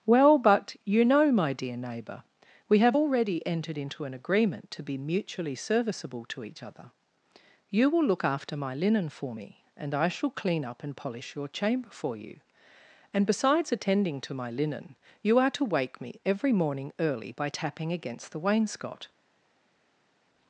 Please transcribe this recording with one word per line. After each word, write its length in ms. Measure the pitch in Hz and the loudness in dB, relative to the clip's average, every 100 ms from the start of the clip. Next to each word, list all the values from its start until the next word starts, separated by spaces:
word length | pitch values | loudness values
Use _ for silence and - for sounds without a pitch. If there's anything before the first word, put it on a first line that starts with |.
| - | 6
"Well, 320 | 240 277 302 | 8 8 8
but 360 | 226 202 - - | 6 4 2 -12
you 220 | - 214 | 0 4
know, 260 | 240 285 302 | 6 6 6
my 220 | 233 151 | 4 2
dear 240 | 131 131 120 | -2 -6 -6
neighbour, 460 | 123 117 107 107 _ _ _ _ _ | -8 -8 -10 -14 _ _ _ _ _
we 120 | 214 | 6
have 180 | 240 | 6
already 500 | 285 302 254 220 165 | 4 2 0 0 -2
entered 320 | - 165 160 147 | -2 -4 -4 -8
into 280 | 139 - | -8 -8
an 100 | 139 | -10
agreement 560 | 131 - 196 220 120 - | -8 0 2 2 0 -10
to 120 | - | -12
be 140 | 143 135 | -8 -6
mutually 600 | 143 180 - - 160 131 | -2 -2 -4 -8 -6 -6
serviceable 680 | - 226 226 - - 123 113 | -2 0 0 -6 -8 -10 -10
to 180 | - | -10
each 180 | 110 - | -12 -12
other; 300 | 113 - 120 _ _ _ _ - _ _ _ | -16 -16 -20 _ _ _ _ -20 _ _ _
you 200 | 196 269 | 2 2
will 160 | 339 | 4
look 180 | 285 180 | 2 2
after 320 | 151 139 - | 0 -2 -6
my 200 | 151 135 | -6 -6
linen 340 | 131 190 220 160 | -2 2 2 0
for 260 | - 135 | -6 -8
me, 320 | 110 101 - _ | -8 -12 -18 _
and 200 | - 147 | -10 -4
I 140 | 143 170 | 0 0
shall 200 | - 285 | 0 -4
clean 380 | - 190 165 127 | -2 -2 -2 -4
up 160 | 120 | -8
and 120 | 147 | -10
polish 400 | 135 135 117 - | -8 -8 -8 -10
your 140 | 147 143 | -10 -10
chamber 400 | - 202 254 233 | -4 -2 -2 -6
for 260 | - 143 | -8 -6
you; 260 | 113 104 - _ _ _ - - _ _ | -6 -10 -16 _ _ _ -20 -20 _ _
and 100 | 196 | 0
besides 480 | 202 202 269 311 320 | 2 2 4 2 0
attending 480 | 226 - 196 190 139 | -2 2 2 2 -4
to 140 | - | -6
my 160 | 135 120 | -8 -6
linen, 460 | 120 151 131 - - _ _ | -2 -2 -2 -10 -20 _ _
you 160 | 208 240 | 4 4
are 100 | 262 | 4
to 160 | - | 0
wake 340 | 262 156 131 - | 0 0 -2 -6
me 220 | 120 - 190 | -12 -4 -2
every 260 | 196 277 | 0 2
morning 400 | 208 156 135 139 - | 2 2 -2 -8 -2
early 340 | 160 120 110 | -2 -2 -6
by 160 | 120 143 | -6 -6
tapping 460 | - 151 - 160 | -4 -6 -6 -6
against 400 | 175 127 120 - | -6 -6 -10 -12
the 80 | 156 | -6
wainscot." 680 | 185 220 214 - 120 - - _ _ _ _ _ _ _ _ _ _ _ _ _ | 0 0 0 -4 -12 -12 -18 _ _ _ _ _ _ _ _ _ _ _ _ _